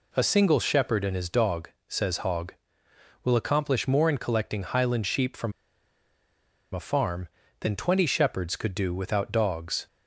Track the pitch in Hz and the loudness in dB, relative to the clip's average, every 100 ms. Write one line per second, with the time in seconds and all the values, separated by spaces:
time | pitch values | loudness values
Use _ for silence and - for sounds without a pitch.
0 | _ - 123 202 196 143 - 147 - 107 | _ -2 2 4 6 4 4 2 2 0
1 | 98 95 87 123 107 85 - _ _ - | 0 -2 0 2 2 0 -8 _ _ -4
2 | 98 87 95 87 87 - _ _ _ _ | -2 -2 -2 -2 -6 -14 _ _ _ _
3 | - _ 131 120 - 147 143 131 - 139 | -20 _ 0 0 2 -2 0 -2 2 2
4 | 160 143 - 113 - 104 92 127 127 120 | 2 0 0 -2 -2 -6 -2 0 0 0
5 | 101 - 127 - 107 - _ _ _ _ | -2 -2 -2 -2 -6 -6 _ _ _ _
6 | _ _ _ _ _ _ _ 92 - 143 | _ _ _ _ _ _ _ -8 -2 0
7 | 104 87 90 _ _ _ - 101 - 190 | 0 -4 -8 _ _ _ -4 -2 0 2
8 | 170 - 143 - 85 - 104 92 92 90 | 0 2 0 0 -4 -2 -4 -2 -2 -2
9 | 92 104 98 110 104 82 85 - - _ | -2 -2 0 0 0 -2 -6 -8 -10 _